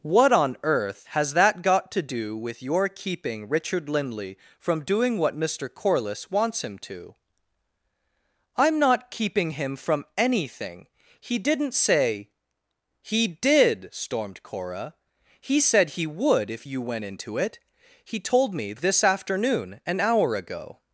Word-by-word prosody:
What 235 - +6
on 140 - +3
earth 105 -10 -1
has 150 -1 -1
that 205 +1 +5
got 185 0 +2
to 195 - -1
do 115 -7 -6
with 115 +2 -8
your 180 +9 +1
keeping 180 - -7
Richard 160 - -2
Lindley 120 -10 -4 0.2
from 165 -3 -2
doing 225 - +1
what 150 -3 +1
Mister 155 -3 -3
Corliss 120 - -2
wants 225 +3 0
him 100 -2 -9
to?" 90 - -13 1.4
"I'm 305 +4 +4
not 250 -3 +3
keeping 205 -6 -1
him 135 -3 -5
from 145 +1 -2
anything. 185 - -1 0.3
He 240 - -3
didn't 290 0 0
say" 105 - +2 0.7
"He 225 +1 +1
did!" 200 - +3
stormed 100 -4 -6
Cora. 90 - -9 0.4
"He 280 +2 +1
said 220 - +5
he 165 0 -3
would 160 - +1
if 115 +4 -9
you 135 -2 -6
went 120 -3 -5
into 100 -1 -9
it. 475 - -2 0.4
He 225 - -7
told 250 -5 +2
me 105 -10 -5
this 185 - +2
afternoon, 190 - 0
an 175 +2 -2
hour 225 +1 +3
ago." - - -9
170 Hz, 145 wpm, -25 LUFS, -, 1.4 s, What